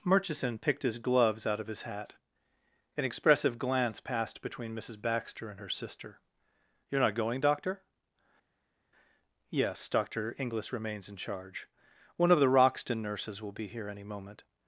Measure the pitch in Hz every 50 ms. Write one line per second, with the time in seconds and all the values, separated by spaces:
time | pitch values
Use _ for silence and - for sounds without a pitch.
0 | _ 180 185 190 - - 151 - - 123 117 107 - 151 135 - - 123 107 120
1 | 113 127 127 127 120 110 110 110 - 110 104 104 104 107 107 - - 120 104 104
2 | 110 - - _ _ _ _ _ _ _ _ _ _ _ _ _ _ _ _ -
3 | 131 127 - - - 170 147 - - 139 120 117 135 127 131 131 123 117 110 -
4 | _ - 127 113 113 - - - - 120 - - 120 113 113 113 107 - 113 104
5 | 107 117 113 117 - - - - 113 107 101 95 101 98 - - 120 107 - -
6 | - 113 98 _ _ _ _ _ _ _ _ _ _ _ _ _ _ _ 139 139
7 | 131 110 104 113 110 113 123 131 139 147 147 - - 185 196 - _ _ _ _
8 | _ _ _ _ _ _ _ _ _ _ _ _ _ _ _ _ _ _ _ _
9 | _ _ _ _ _ _ _ _ _ _ - 143 120 101 92 - - - - 117
10 | 104 - - 117 107 113 - - 135 120 113 110 101 - - 110 110 110 107 104
11 | 95 - 101 92 - - 101 92 92 95 92 - - _ _ _ _ _ _ _
12 | _ _ _ - 175 175 180 151 143 131 131 131 127 131 - - - - 117 113
13 | 110 104 104 - - - 101 98 110 101 101 - 107 95 117 117 104 104 101 101
14 | 101 104 104 101 95 98 107 - - _ _ _ _